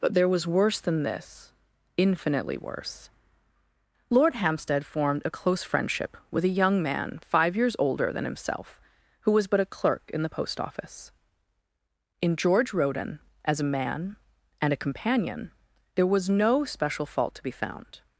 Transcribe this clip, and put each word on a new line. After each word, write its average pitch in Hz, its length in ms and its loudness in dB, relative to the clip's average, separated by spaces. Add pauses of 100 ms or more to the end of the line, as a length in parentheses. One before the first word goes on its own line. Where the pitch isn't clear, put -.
But - 140 0
there 180 140 6
was 175 180 0
worse 196 340 2
than 160 220 0
this, - 500 -8 (420)
infinitely 147 600 0
worse. - 520 -10 (1000)
Lord 277 240 6
Hampstead 156 520 0
formed 147 380 0
a - 80 -2
close - 320 0
friendship - 560 -2 (140)
with 170 140 0
a 185 140 0
young 190 220 4
man, - 400 -4
five 170 340 2
years 233 220 0
older 135 340 0
than - 120 -4
himself, - 560 -8 (420)
who 214 100 4
was 208 140 4
but 196 140 2
a 196 60 2
clerk - 460 -2
in 156 120 -2
the 160 60 -4
Post - 340 -6
Office. - 500 -10 (1080)
In 170 140 2
George 190 360 2
Roden, 143 480 -2 (240)
as 151 160 0
a 143 100 0
man 139 460 -4 (460)
and 147 100 2
a 143 100 -2
companion, 156 680 -2 (460)
there 180 100 4
was 190 240 0
no 220 340 4
special 151 420 -4
fault - 280 -2
to - 80 -18
be 160 100 -6
found. - 520 -10 (180)